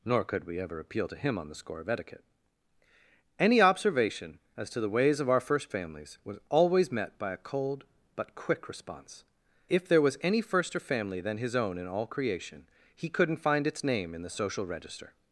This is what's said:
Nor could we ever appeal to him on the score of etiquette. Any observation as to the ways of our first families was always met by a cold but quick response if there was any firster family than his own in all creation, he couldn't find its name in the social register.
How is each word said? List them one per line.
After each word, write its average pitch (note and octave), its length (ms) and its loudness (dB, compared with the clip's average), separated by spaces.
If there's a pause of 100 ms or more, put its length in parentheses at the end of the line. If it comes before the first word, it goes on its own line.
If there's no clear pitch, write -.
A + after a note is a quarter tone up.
Nor F#2 200 0
could E2+ 220 -4
we E2+ 140 -6
ever E2+ 200 -6
appeal F#2 280 -4
to - 80 -10
him B2+ 220 -2
on D2+ 120 -8
the D2+ 60 -14
score - 240 -12
of D#2+ 100 -8
etiquette. - 340 -6 (1120)
Any A3 240 6
observation B2+ 760 2 (180)
as A2 140 -6
to A#2+ 100 -2
the G#2+ 80 0
ways C3+ 300 4
of C3+ 100 0
our B2+ 100 6
first D3 300 -2
families D#2 540 -8
was G2+ 160 -10 (100)
always F3 420 4
met G#2+ 260 -4
by G2+ 140 -4
a F#2 60 -6
cold C#3 480 -6 (300)
but - 200 -8
quick - 320 -2
response - 560 -16 (460)
if F3+ 180 2
there D#3+ 140 8
was C#3 200 2
any G#3 200 2
firster - 380 -2
family G2+ 400 -2
than G#2+ 180 -2
his A#2+ 180 -4
own G2 220 0
in F2+ 100 -8
all G2+ 180 -4
creation, F2+ 600 -6 (260)
he D#3+ 160 -8
couldn't D#3+ 280 2
find D3 280 2
its - 160 -2
name G2 320 0
in E2 80 -8
the F2 80 -8
social G2+ 360 -4
register. D#2+ 480 -10 (180)